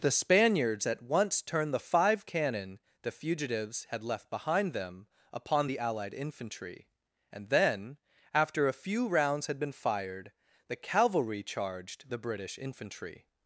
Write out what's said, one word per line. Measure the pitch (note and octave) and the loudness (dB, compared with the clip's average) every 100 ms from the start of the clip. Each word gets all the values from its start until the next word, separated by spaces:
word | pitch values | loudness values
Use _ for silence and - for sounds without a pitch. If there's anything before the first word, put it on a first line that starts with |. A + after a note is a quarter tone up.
The | D3 | 4
Spaniards | - - F#3+ A3+ F#3+ A#2+ G#2+ A#2+ | 2 6 6 8 6 2 0 -2
at | A2+ | -2
once | A#2+ D#3+ G#3 - | 0 2 2 0
turned | - D#3+ D#3 | -2 -2 0
the | B2+ | -2
five | - E3+ G3 G#3+ | 2 4 4 2
cannon | - E3+ D3 A2 F#2+ F#2+ _ _ | -2 0 0 -2 -6 -14 _ _
the | A#2+ | -8
fugitives | - D#3 E3 C#3 A2+ G#2+ A#2+ - | -6 -2 -2 0 -2 -2 -8 -6
had | A2+ | -6
left | A2+ A2 - | -4 -4 -4
behind | G#2+ - F3 G3 | -6 0 0 2
them | A#2 F#2 F#2 G2 _ _ | -2 -6 -10 -18 _ _
upon | - - D3+ C#3+ | -12 0 2 2
the | C3 | -2
allied | A#2 A2 G2+ | -2 -2 -6
infantry, | - D3 - A2+ - F2+ - _ _ _ _ _ | -6 -8 -8 -12 -10 -12 -14 _ _ _ _ _
and | G#2 G2+ | -14 0
then, | C#3 F3+ G2+ G#2+ C#3+ _ _ _ | 4 4 0 -8 -16 _ _ _
after | D3+ D#3 - C#3 | 0 2 2 2
a | |
few | - F#3 G#3+ B3 | 0 -4 -2 2
rounds | E3+ C#3+ D3 C#3 | 2 2 0 -4
had | C#3 | -4
been | C#3+ | -6
fired, | - B2 G#2 F#2+ F#2+ G2 _ _ _ _ | -2 -2 -2 -4 -10 -14 _ _ _ _
the | A#2+ | -10
cavalry | - F#3+ A#3+ F#3 A2+ G#2 | 0 4 4 4 0 -2
charged | - - G2 F#2 F#2 - C3 | -4 -4 -4 -4 -10 -16 -8
the | A#2+ | -6
British | A#2 G#2 F#2+ - | -4 -6 -6 -8
infantry. | C3+ - G#2+ - F2 - _ _ | -10 -8 -12 -10 -10 -12 _ _